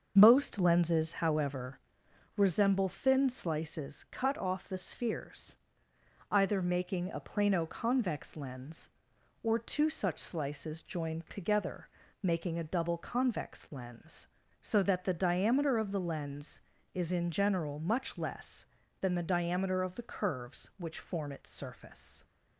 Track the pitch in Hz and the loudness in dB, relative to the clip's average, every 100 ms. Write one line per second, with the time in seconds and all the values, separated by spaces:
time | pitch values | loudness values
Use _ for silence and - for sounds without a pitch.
0 | _ 196 214 262 - - 175 170 165 165 | _ 10 10 10 4 2 4 4 4 2
1 | 160 - 165 151 143 135 127 - _ _ | 0 -2 0 0 -2 -4 -8 -12 _ _
2 | _ - _ - 196 170 196 190 190 - | _ -20 _ 0 2 4 4 4 0 0
3 | 262 269 269 - 175 156 160 - 139 - | 2 4 2 0 -2 -2 -2 -6 -6 -10
4 | - - 262 277 185 185 - 185 - - | -12 -2 -2 0 -2 -4 -6 -8 -6 -4
5 | 240 147 - - - - _ _ _ _ | -2 -2 -8 -12 -12 -14 _ _ _ _
6 | _ _ - 196 190 202 180 180 180 180 | _ _ 0 2 4 2 2 0 0 -2
7 | 180 147 - - 202 190 165 - 233 262 | -2 -6 -4 0 4 2 0 -2 0 2
8 | 196 151 - 156 135 127 135 - - _ | 0 -4 -6 -8 -8 -8 -10 -12 -14 _
9 | _ _ _ _ 226 226 - - 302 - | _ _ _ _ 0 0 -2 0 0 2
10 | 190 - - 165 143 147 156 160 - 175 | -2 -2 -6 -2 -4 -4 -6 -8 -6 -4
11 | 165 160 - - 175 208 165 - - - | -2 -4 -6 -6 0 0 0 -8 -16 -20
12 | - _ 180 165 175 165 160 175 165 170 | -20 _ 0 0 0 -4 -2 0 0 -2
13 | - 247 262 180 - - - 139 123 123 | -2 0 0 0 -6 -10 -10 -10 -10 -12
14 | - - - _ _ _ - 208 190 180 | -10 -10 -10 _ _ _ 0 2 4 2
15 | - 170 180 180 208 262 285 233 208 196 | 0 0 2 2 2 2 2 0 0 -2
16 | 175 156 143 143 147 - _ _ _ 185 | -2 -4 -4 -6 -8 -10 _ _ _ -4
17 | 165 175 170 165 202 190 151 147 165 247 | 0 0 0 2 2 2 -2 -4 0 0
18 | - - 156 - - - - _ _ _ | -2 -4 -4 -4 -4 -6 -6 _ _ _
19 | 190 180 165 175 170 180 185 185 185 - | 0 0 0 0 0 0 0 0 -2 -4
20 | - - 190 127 123 - - - 170 - | -10 -2 -2 -2 -8 -10 -12 -8 -8 -8
21 | - 170 147 139 - - 131 - - - | -4 -4 -4 -8 -4 -4 -4 -8 -14 -10
22 | - - - _ _ | -8 -8 -12 _ _